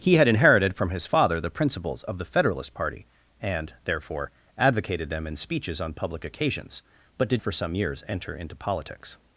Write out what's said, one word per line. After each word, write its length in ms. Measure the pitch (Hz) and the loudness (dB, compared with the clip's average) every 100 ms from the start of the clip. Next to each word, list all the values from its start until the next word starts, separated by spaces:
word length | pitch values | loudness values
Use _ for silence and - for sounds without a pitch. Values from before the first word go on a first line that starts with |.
He 140 | 185 | 6
had 120 | 170 131 | 8 8
inherited 480 | 107 151 113 95 | 8 8 6 4
from 140 | - 90 | 0 -2
his 160 | 90 | 0
father 340 | - 160 110 82 | 2 2 4 0
the 120 | 85 | -4
principles 500 | - 147 95 82 64 | -2 -2 -2 -6 -6
of 160 | - 92 | -8 -8
the 80 | |
Federalist 480 | 90 175 147 71 - | -2 2 2 0 -8
party, 320 | - 78 - - _ _ _ | -4 -6 -6 -18 _ _ _
and, 320 | 104 87 80 - | -4 -4 -4 -8
therefore, 460 | - 80 - 76 71 _ _ - | -4 -4 -4 -8 -8 _ _ 2
advocated 540 | 131 110 90 85 76 | 2 2 -2 -4 -4
them 160 | 80 78 | -6 -6
in 80 | |
speeches 440 | 78 - - - 80 | -6 -4 -6 -6 -6
on 140 | 82 | -6
public 320 | 78 92 82 | -6 -8 -6
occasions, 560 | - - 151 90 - - _ _ _ - | -10 -4 -4 -4 -8 -14 _ _ _ -4
but 100 | 120 | 0
did 120 | 123 | 0
for 140 | - | 0
some 240 | - 87 90 | -2 -2 0
years 260 | 90 69 - | -2 -4 -6
enter 260 | 98 - | -6 -6
into 220 | 78 82 - | -10 -10 -8
politics. 640 | - 92 - - - - _ | -4 -4 -6 -12 -12 -14 _